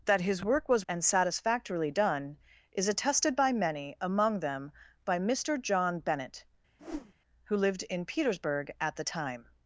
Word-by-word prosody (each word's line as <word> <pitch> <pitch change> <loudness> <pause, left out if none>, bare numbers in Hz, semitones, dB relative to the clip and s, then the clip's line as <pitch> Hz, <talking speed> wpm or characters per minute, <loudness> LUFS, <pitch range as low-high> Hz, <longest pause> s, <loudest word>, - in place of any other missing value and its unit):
That 200 -2 +5
his 195 0 -1
work 285 +9 +1
was 245 -5 +4
and 170 -1 -4
satisfactorily 185 -1 +2
done 145 -6 0 0.3
is 195 +1 0
attested 275 - +3
by 270 -1 +4
many 155 - -2
among 200 +2 +1
them 140 -1 -5 0.3
by 180 -2 +1
Mister 255 - 0
John 180 -7 0
Bennett, 145 -4 -4 1.0
who 210 - -1
lived 195 -1 +1
in 180 -1 -5
Petersburg 170 - -1
at 155 -1 -1
the 155 - -6
time. 130 -8 -5
185 Hz, 150 wpm, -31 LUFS, 155-215 Hz, 1.0 s, That